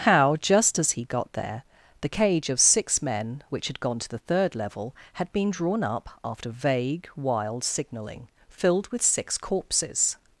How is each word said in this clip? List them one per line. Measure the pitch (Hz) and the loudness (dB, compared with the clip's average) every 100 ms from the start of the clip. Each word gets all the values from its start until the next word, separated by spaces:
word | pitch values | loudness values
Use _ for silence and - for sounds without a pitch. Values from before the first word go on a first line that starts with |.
How, | - 175 139 156 | 6 6 6 2
just | - 196 226 - | 4 4 4 2
as | 156 | -2
he | - | -2
got | 123 123 - | -4 -4 -4
there, | - 98 110 - _ _ _ | -6 -6 -8 -12 _ _ _
the | - | -6
cage | - 214 170 - | 2 4 4 0
of | 127 | 4
six | - 226 - - | 4 4 2 -2
men, | 143 107 113 135 - | -2 -4 -4 -8 -6
which | 123 - | -6 -6
had | 135 | -4
gone | 127 117 | -4 -4
to | - | -6
the | 117 | -10
third | - 180 185 | -2 0 0
level, | 117 104 - 110 - - | -2 -6 -6 -8 -10 -18
had | - 185 | -8 -4
been | 208 202 | 0 0
drawn | 180 170 220 | 0 0 0
up | 120 117 - - | -2 -2 -8 -10
after | 117 113 120 | -8 -8 -8
vague, | 117 143 131 123 170 - | -2 0 2 0 -4 -8
wild | - 135 113 107 120 | -6 -2 0 -2 -4
signalling, | - - - 117 107 113 120 _ _ | -4 -4 -6 -10 -10 -12 -18 _ _
filled | - 185 180 208 | 0 2 2 -2
with | 240 | 0
six | - - - - | 0 0 -2 -6
corpses. | - 190 - - 151 - - - _ _ | -2 -4 0 -2 -2 0 -2 -2 _ _